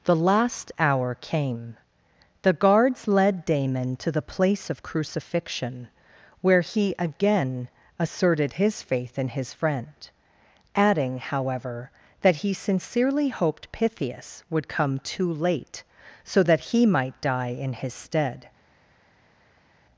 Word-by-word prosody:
The 175 - +5
last 200 +9 +2
hour 130 -5 +2
came. 120 -6 -4 0.7
The 190 - +5
guards 215 - +4
led 195 -4 +3
Damon 130 -4 0
to 165 - -3
the 155 -1 -1
place 190 -1 0
of 145 - -7
crucifixion, 150 -6 -5 0.5
where 185 -1 +6
he 200 +1 -1
again 160 -7 0 0.3
asserted 165 -3 +1
his 210 +4 +1
faith 125 0 -4
in 130 - 0
his 130 0 -6
friend, 150 -3 -4 0.6
adding, 155 -11 +3
however, 130 -2 -5 0.3
that 185 -5 +6
he 200 +6 -2
sincerely 245 +10 0
hoped 165 - -2
Pythias 220 - -4
would 160 -3 -2
come 140 -4 0
too 175 +5 -3
late, 165 -2 -3 0.4
so 195 - +3
that 160 -3 +3
he 235 0 +6
might 130 -10 +1
die 125 -3 -1
in 130 0 -5
his 125 +1 -7
stead. 145 -1 -3
160 Hz, 125 wpm, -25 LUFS, 130-190 Hz, 0.7 s, where